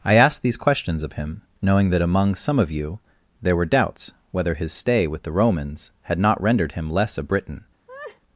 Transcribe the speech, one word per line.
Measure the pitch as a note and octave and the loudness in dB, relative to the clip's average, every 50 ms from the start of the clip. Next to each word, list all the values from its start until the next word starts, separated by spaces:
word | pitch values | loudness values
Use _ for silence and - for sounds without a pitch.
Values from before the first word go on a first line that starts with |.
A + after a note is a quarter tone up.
| - | 2
I | G2 G#2 | 4 6
asked | A2+ B2+ D3 C#3+ - | 6 6 6 2 0
these | - B2 A#2 | -2 -2 -2
questions | - - D3 C#3+ - - - E2 D#2 D#2 | 0 0 0 0 2 -2 -4 -4 -4 -6
of | D2 - | -6 -6
him, | - D2 D#2 D#2+ - _ _ _ _ | -8 -8 -8 -8 -12 _ _ _ _
knowing | - F#2+ G2 G2 G2 F#2 | 0 2 4 4 4 4
that | F2+ F2 | 2 2
among | E2+ E2+ F2+ F#2+ G2 G2 F#2+ | 2 2 2 2 2 2 0
some | - - - D3 | 0 -2 0 0
of | C3+ F#2+ D2+ | 0 0 0
you | D#2 D2 D2 D2+ F#2 A2 _ _ _ _ _ _ _ _ | -2 -6 -6 -6 -8 -12 _ _ _ _ _ _ _ _
there | - F2+ F2 | 0 0 2
were | E2+ F2 | 2 2
doubts | D#2+ - C3 G#2+ - - - - - _ _ _ _ | 2 2 2 2 0 -2 -8 -10 -10 _ _ _ _
whether | - F#2 E2+ E2+ E2 | -4 -2 -2 -2 -2
his | D#2+ E2+ D#2+ | -2 -4 -4
stay | - - - B2 B2 A2+ F2 | -4 -2 0 0 2 2 2
with | D2+ D2+ D#2+ - | 0 -4 -6 -8
the | D#2+ | -4
Romans | D#2 F#2 A2 A#2+ F#2+ D#2 C#2+ C#2+ D2+ - - - _ _ _ | 0 2 2 2 2 0 -4 -6 -10 -12 -14 -18 _ _ _
had | - E2 | -4 -2
not | E2+ G2 G#2+ G#2+ - | 2 2 2 2 2
rendered | F#2 G#2+ B2 A2 E2 D2 | 0 0 2 2 0 -2
him | - F2 D#2+ D#2 | -4 -6 -6 -2
less | D#2+ F#2+ G#2+ G#2 - - | 0 -2 0 -2 -2 -6
a | D2 | -4
Briton. | C#2+ G2 G2 - - D2 C2 - _ _ _ _ - B4+ C#5 D5 - - _ _ _ _ | -2 -2 -2 -2 -6 -14 -14 -14 _ _ _ _ -20 -18 -16 -16 -18 -18 _ _ _ _